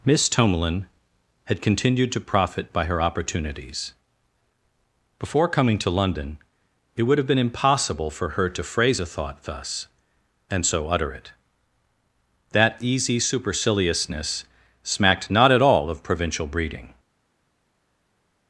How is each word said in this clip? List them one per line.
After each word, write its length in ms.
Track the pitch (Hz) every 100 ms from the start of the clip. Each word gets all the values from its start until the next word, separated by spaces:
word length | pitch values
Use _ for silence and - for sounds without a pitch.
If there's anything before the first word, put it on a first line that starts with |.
Miss 260 | 135 151 -
Tomalin 580 | - 117 85 82 87 95 _ _ _ _ _ -
had 160 | 104
continued 520 | 113 98 127 127 127
to 80 | 113
profit 500 | - 101 90 - -
by 140 | 90 82
her 160 | 85
opportunities. 880 | 82 87 82 90 73 71 64 - - _ _ _ _ _ _ _ _ _ _ _ _ _
Before 300 | - 143 170
coming 280 | 156 123 107
to 100 | 98
London, 480 | 90 98 76 71 76 _ _ _ _ _ -
it 80 |
would 140 | 117 147
have 100 | 135
been 220 | 131 123
impossible 600 | 120 139 139 - 78 78
for 200 | - 85
her 180 | 90 92
to 160 | 92
phrase 380 | 87 - 123 113
a 60 | 82
thought 360 | - 73 73
thus, 460 | - 76 - - - _ _ _ _ _ _
and 120 | 95
so 220 | 85 85 76
utter 240 | 87 73
it. 220 | 65 - _ _ _ _ _ _ _ _ _ _ _ _
That 240 | 104 113 -
easy 380 | 120 131 - 120
superciliousness 1300 | - 127 104 92 117 101 90 82 - 73 78 - - _ _ _
smacked 480 | - - 98 95 -
not 180 | 101 131
at 140 | 127
all 260 | 135 95 76
of 140 | 78
provincial 420 | - 85 85 - 78
breeding. 480 | 82 80 64 60 _ _ _ _ _ _ _ _ _ _ _ _ _ _ _